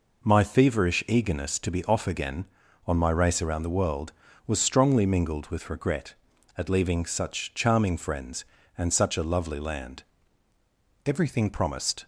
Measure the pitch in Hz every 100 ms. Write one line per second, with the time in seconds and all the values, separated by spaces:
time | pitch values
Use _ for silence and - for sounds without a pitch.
0 | _ _ 107 104 98 - 135 113 90 -
1 | - 117 113 76 71 - - 87 92 110
2 | - 82 69 71 92 _ _ _ - 85
3 | 82 82 87 82 80 78 82 92 90 71
4 | 76 _ - - - 104 - 131 139 131
5 | 98 92 80 76 - 80 - 76 - 73
6 | - - _ _ _ - 87 92 90 85
7 | 85 - 92 - - - 117 113 104 82
8 | - 71 64 64 - _ _ - 87 -
9 | 104 - 80 87 82 73 78 73 64 65
10 | - _ _ _ _ _ _ _ _ _
11 | - 139 151 - 104 - 87 65 - -